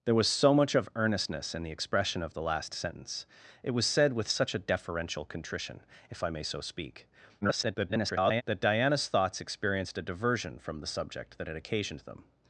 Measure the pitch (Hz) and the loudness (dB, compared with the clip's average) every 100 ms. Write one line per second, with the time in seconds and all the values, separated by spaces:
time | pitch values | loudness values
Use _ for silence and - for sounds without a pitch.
0 | - 113 104 - 143 143 143 135 - 113 | 6 4 4 6 8 8 6 2 2 0
1 | 110 101 - 78 - 104 82 78 - 101 | 2 2 -2 -4 -6 -6 -6 -6 0 2
2 | 98 - 80 - 80 78 - - 85 71 | 2 -2 -4 -4 -2 -2 -4 -6 -6 -8
3 | 65 - - - - - - 123 110 - | -12 -12 -12 -20 -20 -8 -2 0 2 4
4 | 147 117 104 - 135 107 - 90 - 82 | 4 2 -2 0 0 -2 0 0 0 -4
5 | 82 - 78 85 80 90 - 55 _ - | -2 -6 -6 -8 -6 -6 -6 -12 _ -20
6 | - - 85 80 76 73 - - 69 - | -16 -6 -4 -4 -6 -6 -8 -10 -10 -12
7 | - _ - _ 101 - 117 104 95 110 | -20 _ -20 _ -2 0 -2 -2 -2 0
8 | 101 95 95 113 - 104 107 107 131 151 | 0 2 4 2 0 0 2 4 2 2
9 | - 101 95 - - - 101 98 95 - | 2 2 2 -2 -12 -4 0 0 -2 -6
10 | 85 90 120 117 82 64 - 78 73 - | -6 -2 0 0 -2 -8 -8 -8 -6 -6
11 | 76 - - - 82 80 - 110 98 73 | -6 -8 -12 -10 -8 -8 -4 -4 -2 -8
12 | - - - _ | -12 -16 -20 _